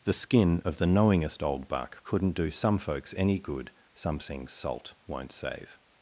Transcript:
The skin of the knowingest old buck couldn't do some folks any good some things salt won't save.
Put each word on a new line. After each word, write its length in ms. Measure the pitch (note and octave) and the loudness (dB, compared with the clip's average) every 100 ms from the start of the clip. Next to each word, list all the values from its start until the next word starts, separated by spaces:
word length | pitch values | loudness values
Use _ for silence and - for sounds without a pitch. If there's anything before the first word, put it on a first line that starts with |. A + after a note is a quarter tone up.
The 100 | - | 2
skin 500 | - - B2 F#2 E2+ | 0 4 6 6 4
of 140 | F#2 D#2 | 0 0
the 80 | E2+ | 4
knowingest 580 | F#2+ G#2+ F#2 D2+ - | 6 6 4 2 -2
old 240 | D2 C#2 C2 | -4 -4 -4
buck 360 | C2+ B1 - | -6 -6 -14
couldn't 300 | - G2 F#2 | -4 0 0
do 180 | E2+ D#2+ | 0 -4
some 260 | - A2 G2+ | 0 0 0
folks 380 | - C#2 - - | -2 -6 -6 0
any 220 | F#2+ G2 | 0 0
good 320 | E2+ C2+ B1+ _ _ - | -4 -8 -10 _ _ -8
some 240 | E2 D2+ | -6 -6
things 320 | - C#2 C2 | -8 -10 -10
salt 420 | - C#2+ A#1 - - - | -8 -8 -8 -12 -20 -12
won't 240 | C2+ C2 | -12 -10
save. 480 | - D2 - - - _ _ | -10 -10 -10 -14 -20 _ _